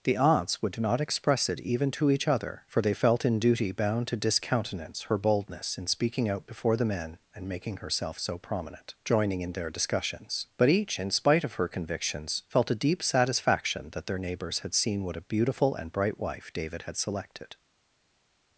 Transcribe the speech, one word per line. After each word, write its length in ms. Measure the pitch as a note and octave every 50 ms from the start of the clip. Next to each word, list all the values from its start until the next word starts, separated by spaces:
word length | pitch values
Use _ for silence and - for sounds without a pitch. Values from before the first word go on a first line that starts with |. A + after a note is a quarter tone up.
| _
The 140 | D3+ A2
aunts 460 | G#2+ C3 D3+ E3 G#2+ F2 - - - -
would 160 | G2+ - A#2
not 200 | A2+ G#2 A2+ C3
express 480 | D3+ - - - - D3 C#3 - -
it 120 | - F2 -
even 320 | - F#2+ A#2 A#2+ C#3+ C#3
to 180 | C3 - D#3 C#3+
each 180 | C#3 C#3 -
other, 360 | D#3+ C3+ A2+ - - G2+ - _
for 140 | _ - A#2+
they 140 | G2+ G#2+ G2+
felt 280 | - - A#2+ A#2 A#2+ -
in 140 | B2 A2+
duty 340 | G#2+ G#2+ A#2+ A#2 A2+ A2+ F#2
bound 360 | G2 - G#2+ G#2 G#2+ A#2 A#2+
to 80 | - A#2+
discountenance 880 | G#2+ - A2+ - - - - C3 A#2 G2+ - - F2 D#2+ D#2 - - -
her 140 | - A2 G2
boldness 580 | G2+ G#2+ G#2+ G#2 G2 - F2+ D#2+ - - -
in 80 | - F#2
speaking 420 | - - - A#2+ A#2 - - A#2+
out 200 | G#2 G2 G2+ -
before 280 | - - - - A#2 A2+
the 100 | A2+ B2
men 340 | A2 G2+ F2 E2 D#2+ E2 - _ _ _
and 120 | G2+ F#2
making 300 | F#2+ F#2 F2 - A2+ G2
herself 400 | F2 - E2 - - F#2+ E2 D#2
so 220 | - - - F2+ F2
prominent, 560 | - - A2 F#2 E2+ D2+ - - _ - - _ _
joining 380 | - A#2+ G#2+ G#2+ G2+ F#2+ F2+
in 120 | F2+ F2 F2
their 160 | F#2 E2+ D#2+
discussions, 760 | D#2 E2 - - - F#2+ - - - - A2+ - - - - _ _
but 120 | - B2 C3
each 320 | E3+ G3+ G#3 - - -
in 100 | F#2+ G2
spite 320 | - - _ C#3+ D3+ E3+ E3
of 120 | C#3+ -
her 120 | - F#2
convictions 760 | E2+ - G2 E2+ D#2 E2 D#2 - - - D2+ D2+ D#2 - - _
felt 240 | _ - B2+ A#2 -
a 40 | B2+
deep 280 | G#2+ - C#3+ F3+ - -
satisfaction 840 | - - C3 B2 C3 B2 - - - G2+ E2 - - - - C#2 D2+
that 180 | - E2+ -
their 120 | - G2 F#2
neighbors 400 | F#2 F2+ F2+ F2 F2+ E2+ - -
had 140 | - F#2 -
seen 300 | - - A2+ G2+ G2 F#2+
what 140 | F2+ E2+
a 40 | E2
beautiful 540 | E2+ _ A2 G#2+ A#2 C3 C3 - D3 C3+ -
and 160 | - E2 D#2+
bright 260 | - G2 G2 G#2+ -
wife 360 | - G#2 E2+ C#2+ C2 - - _
David 300 | F2+ D#2+ D#2 F2 E2 -
had 120 | - E2+
selected. 640 | - - G#2+ G2 G2 E2+ _ _ - - - - _ _ _ _ _ _ _ _ _ _ _ _ _ _ _ _ _ _ _ _